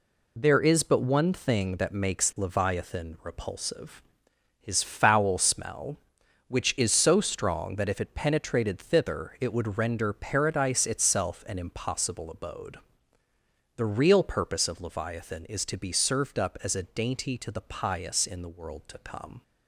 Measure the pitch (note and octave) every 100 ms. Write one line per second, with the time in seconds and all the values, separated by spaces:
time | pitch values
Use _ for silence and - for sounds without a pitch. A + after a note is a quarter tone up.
0 | _ _ _ A#2 D3 C#3+ D3+ D#3+ - A#2+
1 | B2 C#3 E3+ F#3 - A2 F#2 F2+ F#2 G2+
2 | G2 F2 - - F#2+ G2 F#2 F2+ - F2+
3 | E2 D#2+ E2+ - - - - - D#3+ -
4 | _ _ _ _ _ _ - F#2 - -
5 | A2 G#2+ G2+ F2+ - - F2 F2 G2 D3
6 | _ _ _ _ _ B2+ - - A#2 -
7 | - F#3 - - G2 E2 F#2 G2 G2+ G2
8 | G#2+ - D3+ D3+ - B2+ G#2 F2 - E3
9 | A2+ D2+ D#2+ - B2 A2+ A2 G2+ A2+ A2+
10 | G#2+ - - C#3 D#3 D3+ C3+ B2+ - -
11 | - G#2 F2+ - - F#2+ E2+ - - E2+
12 | - - D#2+ D#2+ E2+ F#2+ - - _ _
13 | _ _ _ _ _ _ _ - A2+ G#2
14 | D#3 G3 D#3+ - F2 E2 - E2+ - -
15 | D#2+ E2+ - D#2+ E2 G#2 - G2 F#2+ -
16 | - C3+ C#3 - F#2 - G2+ - - -
17 | A#2 C3 - B2 - G#2+ - - G#2+ F2
18 | E2+ - - F2+ E2+ E2+ D#2+ D2 - -
19 | - - D#2 A#2+ _ _